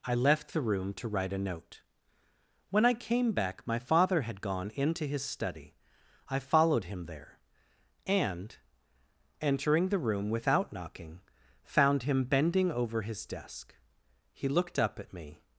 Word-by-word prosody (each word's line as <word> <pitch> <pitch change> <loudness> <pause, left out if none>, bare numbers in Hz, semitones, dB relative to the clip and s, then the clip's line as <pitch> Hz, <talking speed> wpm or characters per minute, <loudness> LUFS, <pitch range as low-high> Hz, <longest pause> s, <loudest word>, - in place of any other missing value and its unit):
I 125 - -1
left 150 +4 +3
the 160 - 0
room 100 -5 -1
to 120 - -6
write 95 -3 -2
a 100 - -2
note. 95 -4 -6 0.9
When 210 +3 +5
I 245 0 +6
came 240 0 0
back 95 - -2
my 115 -1 0
father 165 +8 +3
had 115 -5 -8
gone 95 0 -4
into 155 +5 -1
his 140 -1 -3
study. 80 - -5 0.5
I 135 0 -1
followed 155 - +4
him 90 -1 -8
there, 75 -4 -13 0.7
and, 105 - -1 0.9
entering 150 +5 +2
the 200 - +2
room 105 - -1
without 115 +1 +1
knocking, 85 +2 -11 0.4
found 140 -2 +3
him 135 -1 +1
bending 170 +8 +2
over 115 -3 -2
his 110 0 -6
desk. - - -10 0.6
He 135 - -4
looked 175 +6 0
up 110 -6 0
at - - -12
me 80 -5 -13
125 Hz, 155 wpm, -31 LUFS, 100-155 Hz, 0.9 s, I